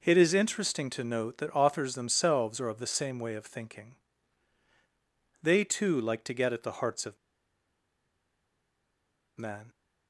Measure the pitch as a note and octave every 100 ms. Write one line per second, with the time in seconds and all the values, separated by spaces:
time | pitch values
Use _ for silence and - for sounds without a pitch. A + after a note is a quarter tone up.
0 | - F3 E3 F#3+ A3 - G3 - C3+ -
1 | A#2 A#2 A2 - D3+ D3 C#3+ D#3+ C3+ B2+
2 | A#2+ - F3 C#3+ A2 G#2+ B2 A2 A#2+ -
3 | C#3+ B2 A#2 G#2+ - - A2+ - G#2+ B2+
4 | _ _ _ _ _ _ _ _ _ _
5 | _ _ _ _ D#3 F#3+ G3 - G3+ D3
6 | A2 A2+ - B2 B2+ A#2 B2 - A#2+ G#2+
7 | - - _ _ _ _ _ _ _ _
8 | _ _ _ _ _ _ _ _ _ _
9 | _ _ _ - A2+ G#2 A2+ _ _ _